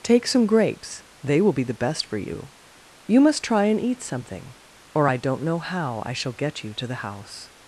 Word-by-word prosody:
"Take 240 Hz, +1 st, +5 dB
some 245 Hz, -5 st, +4 dB
grapes, 220 Hz, -3 st, +1 dB, 0.2 s
they 145 Hz, +2 st, +2 dB
will 200 Hz, -2 st, +4 dB
be 135 Hz, -, -1 dB
the 125 Hz, 0 st, -6 dB
best 150 Hz, +7 st, -2 dB
for 110 Hz, -, -7 dB
you; 95 Hz, -, -9 dB, 0.6 s
you 235 Hz, +7 st, +6 dB
must 305 Hz, +1 st, +5 dB
try 215 Hz, -3 st, +3 dB
and 215 Hz, +1 st, +3 dB
eat 245 Hz, +4 st, -2 dB
something, 130 Hz, -, -10 dB, 0.4 s
or 150 Hz, -1 st, +4 dB
I 130 Hz, -2 st, +3 dB
don't 130 Hz, +1 st, -3 dB
know 165 Hz, +1 st, -1 dB
how 165 Hz, -10 st, -5 dB
I 120 Hz, -, -6 dB
shall 130 Hz, +1 st, -3 dB
get 145 Hz, +5 st, -5 dB
you 110 Hz, 0 st, -11 dB
to 125 Hz, +1 st, -5 dB
the 125 Hz, 0 st, -7 dB
house." 100 Hz, 0 st, -12 dB
150 Hz, 220 wpm, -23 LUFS, 125-215 Hz, 0.6 s, you